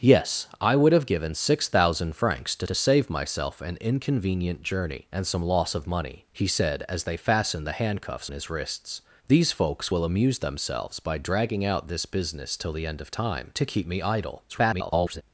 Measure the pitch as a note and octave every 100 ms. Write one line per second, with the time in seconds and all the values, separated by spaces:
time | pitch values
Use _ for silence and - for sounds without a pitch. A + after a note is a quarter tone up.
0 | A#2+ A2 - - - - G#2 C#3 D3+ E3
1 | C3 E2+ D#2+ D#2 - - - G2 E2+ E2
2 | E2 D#2 A2+ D#2 - - F#2 - - C#3+
3 | C3 D2+ D2+ - C#2+ - D#2 F2 A2 C3+
4 | - C3+ F#2+ F#2 F2 E2+ - F#2+ F2 C2+
5 | - F#2+ F#2 F#2 F2 F2+ D#2+ F2 E2 F2
6 | C2+ - _ - F#2+ - D#2+ C#2+ - F2+
7 | - E2+ - A2 - E2 D2+ - A2 G#2
8 | - A#1+ - C#2+ - D#2+ C2+ - - -
9 | _ - - D3+ E3+ - D#2+ C#2+ - F2+
10 | E2 F#2 B2+ B2 C#2+ C#2+ - B1 G1+ -
11 | D#2+ D#2 C#2+ F#2+ A#2 G#2 G2 F#2 - E2+
12 | - F#2+ F2 D#2 C2 - E2+ D#2 D#2+ D2
13 | C#2+ - A#2 D2 - - C3+ G#2+ E2+ F2+
14 | F2+ A2 - - _ - A2+ F#2 F2+ E2+
15 | F2+ - -